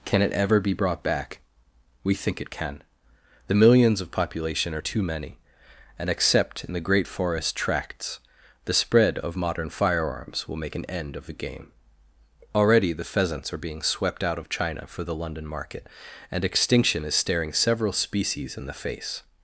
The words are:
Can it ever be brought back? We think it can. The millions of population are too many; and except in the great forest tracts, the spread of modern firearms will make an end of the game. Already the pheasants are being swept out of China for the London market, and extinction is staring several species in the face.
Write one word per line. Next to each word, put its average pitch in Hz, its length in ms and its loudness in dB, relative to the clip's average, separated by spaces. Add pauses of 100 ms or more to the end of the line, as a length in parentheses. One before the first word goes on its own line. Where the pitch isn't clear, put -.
Can 98 160 2
it 101 100 2
ever 101 280 4
be 98 140 2
brought 92 300 -2
back? 76 360 -2 (640)
We 95 120 2
think - 260 -4
it - 80 -8
can. 73 340 -8 (640)
The 98 80 2
millions 113 460 8
of 87 100 -8
population 80 640 -2
are 78 80 -4
too - 220 -2
many; 80 360 -4 (600)
and 90 120 -2
except - 540 2
in 87 100 -8
the 87 60 -2
great 92 280 2
forest 87 480 -2
tracts, - 640 -4 (460)
the 87 80 -2
spread 101 460 4
of 82 160 -6
modern 85 340 -2
firearms 80 800 -2
will 80 80 -6
make 78 200 -6
an 85 100 -4
end 78 300 -6
of 67 100 -10
the 78 80 -10
game. 67 380 -10 (840)
Already 104 380 6
the 80 100 -6
pheasants 80 500 -2
are 80 40 -6
being 78 240 -8
swept - 420 -2
out 82 140 -2
of 78 120 -10
China 80 380 -4
for - 160 -8
the 80 120 -4
London 78 300 -6
market, - 420 -8 (440)
and 90 120 -2
extinction 117 640 2
is 76 80 -4
staring 82 400 -2
several 113 380 0
species - 680 -4
in 69 80 -8
the - 80 -8
face. - 480 -8 (220)